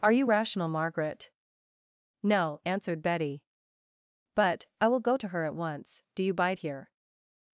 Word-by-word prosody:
Are 210 - +8
you 255 +4 +5
Rational 210 -7 +2
Margaret?" 160 - -3 0.9
"No," 180 -8 +2
answered 180 -3 -2
Betty; 155 -5 -2 0.9
"but 185 -5 +3
I 220 - +6
will 255 +2 +4
go 245 +2 +2
to 215 -6 -7
her 175 -2 -2
at 155 - -3
once; 160 -4 -7
do 190 - -2
you 195 0 +1
bide 180 +1 +2
here." 145 -6 -8
180 Hz, 150 wpm, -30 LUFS, 160-210 Hz, 0.9 s, Are